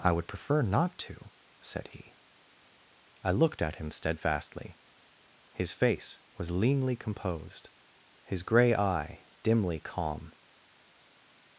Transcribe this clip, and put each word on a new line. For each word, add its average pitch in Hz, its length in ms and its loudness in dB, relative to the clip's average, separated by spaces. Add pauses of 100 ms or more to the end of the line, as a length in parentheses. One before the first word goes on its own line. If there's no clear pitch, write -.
"I 90 80 6
would 85 160 0
prefer - 360 0
not 120 360 2
to," - 300 -12 (300)
said - 300 -6
he. - 260 -20 (1040)
I 92 120 2
looked - 280 2
at 78 140 0
him 78 160 -6
steadfastly. - 880 -4 (720)
His - 220 -2
face - 460 0 (180)
was 85 140 -6
leanly 127 480 2
composed; 90 720 -6 (520)
his 90 200 -4
gray 120 320 4
eye 90 500 0 (180)
dimly 98 380 2
calm. 80 540 -6 (1200)